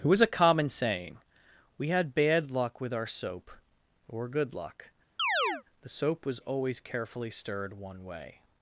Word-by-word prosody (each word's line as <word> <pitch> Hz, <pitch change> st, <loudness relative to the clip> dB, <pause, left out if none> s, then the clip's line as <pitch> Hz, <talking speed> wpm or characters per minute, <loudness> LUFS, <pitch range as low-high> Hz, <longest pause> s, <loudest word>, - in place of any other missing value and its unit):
It -, -, +1 dB
was 190 Hz, +7 st, +7 dB
a 230 Hz, -, +10 dB
common 165 Hz, -6 st, +5 dB
saying: 105 Hz, -10 st, +1 dB, 0.6 s
"We 140 Hz, +4 st, -4 dB
had 180 Hz, -6 st, +1 dB
bad 155 Hz, 0 st, +4 dB
luck 125 Hz, -1 st, -3 dB
with 125 Hz, -1 st, -5 dB
our 115 Hz, -2 st, -3 dB
soap," 90 Hz, -5 st, -6 dB, 0.6 s
or 115 Hz, +2 st, -7 dB
good 145 Hz, 0 st, -2 dB
luck. -, -, -12 dB, 0.9 s
The -, -, -17 dB
soap 155 Hz, +3 st, -1 dB
was 135 Hz, -4 st, -3 dB
always 130 Hz, -1 st, -3 dB
carefully 115 Hz, -3 st, -7 dB
stirred 100 Hz, 0 st, -5 dB
one 95 Hz, -1 st, -14 dB
way. 85 Hz, -3 st, -14 dB
125 Hz, 160 wpm, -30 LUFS, 110-150 Hz, 0.9 s, a